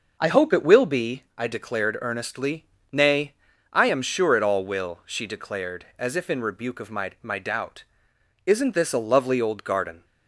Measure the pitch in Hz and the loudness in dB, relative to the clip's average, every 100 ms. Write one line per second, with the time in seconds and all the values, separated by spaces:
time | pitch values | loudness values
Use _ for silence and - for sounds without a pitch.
0 | _ _ 160 208 302 175 147 226 208 135 | _ _ 2 4 4 2 6 6 6 0
1 | 117 127 _ - 120 117 - 117 107 107 | -2 -8 _ -8 -6 -6 -6 -2 -2 -2
2 | 120 117 117 - 139 160 _ _ _ 139 | -6 -6 -8 -6 -6 -6 _ _ _ 2
3 | 147 143 147 _ _ _ _ - 240 143 | 4 2 -4 _ _ _ _ 0 2 0
4 | 127 - 180 117 104 101 95 95 90 85 | -4 0 2 4 4 0 -2 -4 -4 -10
5 | - - 110 104 - 101 90 90 - - | -12 -10 -8 -10 -8 -8 -6 -10 -16 -8
6 | 123 160 175 139 113 90 123 123 107 104 | -6 -6 -4 -4 -4 -6 -10 -10 -10 -6
7 | 95 _ 117 101 101 110 87 - - _ | -8 _ -8 -6 -4 -6 -6 -14 -20 _
8 | _ _ _ _ - 214 269 175 160 127 | _ _ _ _ 0 2 2 0 0 -2
9 | 110 131 127 127 113 104 - 98 85 85 | 4 4 4 0 0 -2 -2 -2 -2 -10
10 | _ _ | _ _